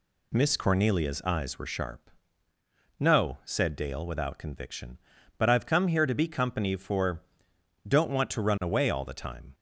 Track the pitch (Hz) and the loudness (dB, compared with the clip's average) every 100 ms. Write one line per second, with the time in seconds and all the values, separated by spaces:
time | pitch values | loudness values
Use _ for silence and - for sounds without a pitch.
0 | _ _ _ 113 143 - - 95 110 95 | _ _ _ 0 0 2 2 4 4 2
1 | 73 71 92 85 67 - 67 - 64 57 | 0 -2 -2 -2 -4 -8 -8 -6 -6 -8
2 | _ - _ _ _ _ _ _ _ _ | _ -20 _ _ _ _ _ _ _ _
3 | 151 151 78 - - - 87 73 73 69 | 4 4 4 -4 -8 0 0 0 -4 -4
4 | 85 73 69 - 78 69 65 - 60 62 | -4 -4 -4 -6 -10 -8 -10 -10 -12 -16
5 | _ _ - _ 113 120 - 160 185 160 | _ _ -20 _ 2 2 2 0 2 2
6 | 151 120 165 - 127 113 98 95 - 98 | 2 0 -2 0 -2 0 -2 -2 -2 0
7 | 92 87 _ _ _ _ _ _ 101 143 | 0 -2 _ _ _ _ _ _ 0 2
8 | 165 135 131 - 104 101 87 110 135 69 | 2 -2 -2 0 0 0 0 0 0 0
9 | 67 67 71 58 62 - | -4 -8 -10 -10 -16 -20